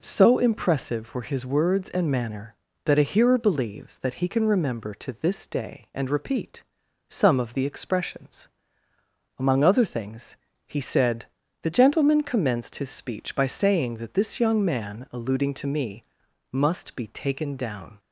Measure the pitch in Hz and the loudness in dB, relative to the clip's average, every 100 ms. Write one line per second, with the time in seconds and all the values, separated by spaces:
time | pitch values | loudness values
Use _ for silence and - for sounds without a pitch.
0 | - - 196 254 247 214 - 147 - 113 | -6 6 6 8 2 2 0 0 0 -6
1 | 110 123 117 135 127 143 170 190 185 180 | -4 -8 -4 -4 0 2 2 0 -2 -2
2 | 165 131 117 107 110 _ _ _ - 147 | 0 0 -2 -6 -10 _ _ _ 2 2
3 | 143 208 240 247 214 143 117 104 101 - | 4 4 4 4 2 0 -2 -6 -14 -6
4 | 127 - 180 226 220 202 147 120 107 101 | -6 -2 -2 0 2 2 0 -2 -6 -6
5 | - 113 165 202 - 135 110 - _ - | -8 -2 -2 -2 -6 -6 -6 -12 _ -6
6 | 131 143 - 269 - - _ _ _ _ | -2 -2 0 -4 -4 -16 _ _ _ _
7 | _ - 196 131 117 123 139 - - 185 | _ 2 4 4 0 -2 -4 -4 -2 -2
8 | 175 - - - - _ _ _ _ _ | -2 -12 -18 -18 -20 _ _ _ _ _
9 | _ _ _ - 135 135 151 208 220 117 | _ _ _ -4 0 4 4 4 0 -2
10 | 104 113 - - _ _ _ 147 - 143 | -8 -12 -16 -20 _ _ _ -6 0 2
11 | 123 117 - _ _ _ 165 170 262 320 | 2 0 -8 _ _ _ -2 4 4 6
12 | 294 302 294 226 143 120 - - 135 - | 4 2 0 0 2 0 -4 -8 -6 -6
13 | - 107 - - 135 - 196 190 123 113 | -8 -8 -6 -2 -2 2 2 2 -2 -4
14 | 117 - 214 - 226 220 196 127 104 107 | -4 -2 -2 0 2 2 0 -2 -4 -10
15 | 123 123 117 131 139 135 143 147 120 101 | -10 -6 -2 0 0 -2 -4 -2 -4 -8
16 | _ _ _ _ _ 131 147 180 - - | _ _ _ _ _ 0 0 0 -8 -8
17 | 113 - 139 135 147 135 117 104 82 107 | -8 -4 -4 -4 -6 -4 -6 -6 -12 -18
18 | _ | _